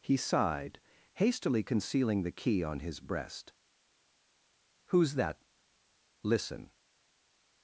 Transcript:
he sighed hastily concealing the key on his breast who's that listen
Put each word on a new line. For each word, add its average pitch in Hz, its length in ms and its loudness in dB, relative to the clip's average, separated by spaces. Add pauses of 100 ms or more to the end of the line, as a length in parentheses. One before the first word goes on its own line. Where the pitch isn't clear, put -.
he 135 160 0
sighed 80 600 -2 (360)
hastily 175 480 2
concealing 110 600 2
the 87 80 -2
key 101 320 0
on 76 160 -2
his 76 200 -6
breast - 540 -8 (1300)
who's 170 300 4
that 92 240 -2 (840)
listen 101 480 -2 (920)